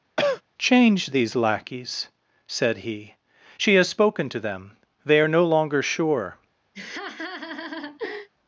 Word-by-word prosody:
"Change 225 - +5
these 125 -4 0
lackeys," 120 +2 -3 0.4
said 115 - -1
he; 105 -1 -10 0.5
"she 210 -3 +4
has 180 -1 +6
spoken 200 -3 +1
to 120 - -6
them. 100 -1 -9 0.3
They 150 +1 +6
are 155 - +4
no 165 +3 +4
longer 155 -4 +1
sure." 160 +1 -2
150 Hz, 105 wpm, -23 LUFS, 115-175 Hz, 0.5 s, has